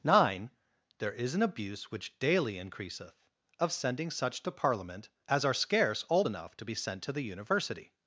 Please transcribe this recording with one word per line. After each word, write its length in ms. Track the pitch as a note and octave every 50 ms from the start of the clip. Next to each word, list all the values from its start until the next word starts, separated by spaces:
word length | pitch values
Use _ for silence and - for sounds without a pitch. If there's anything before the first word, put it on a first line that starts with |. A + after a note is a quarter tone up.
| -
Nine, 460 | C#3+ F3+ G#3+ E3+ A2 F#2+ F#2 G#2 B2 _ _ _ _ _ _ _ _ _
There 160 | _ A2+ G#2 -
is 220 | A#2+ A#2+ B2 D3
an 80 | F#3+ A3+
Abuse 480 | G#3 - - G#2 G2 G2+ - - -
which 260 | - G2+ - - _
daily 400 | _ C3 C#3 F3 F#3+ D3 A2+ G2+
increaseth, 560 | F2+ F#2 G2 - - G2+ F2 - - F#2+ E2 _ _ _ _ _ _ _ _ _ -
of 120 | E3+ E3
sending 380 | - - - B2+ B2 C3 D#3+ E3+
such 320 | - - C#3 B2+ - - -
to 80 | F3+
Parliament, 580 | - - - C#3+ A#2+ G2+ F2+ F2 F2+ F#2+ - - _ _ _
as 180 | - C#3 C#3+ -
are 80 | C#3 B2+
scarce 520 | - - - G3+ A3+ G3 A2 A2 - - -
old 180 | E3 E3+ G3+
enough 320 | C3+ G2+ F2 E2 E2+ - -
to 60 | G#2+
be 120 | G#2+ A2
sent 260 | - - A2 F#2+ F#2+ -
to 80 | -
the 100 | C3+ D3
University. 720 | C3+ G#2+ F#2 F#2+ G#2 - F#3+ G3+ - - - - - _ _ _ _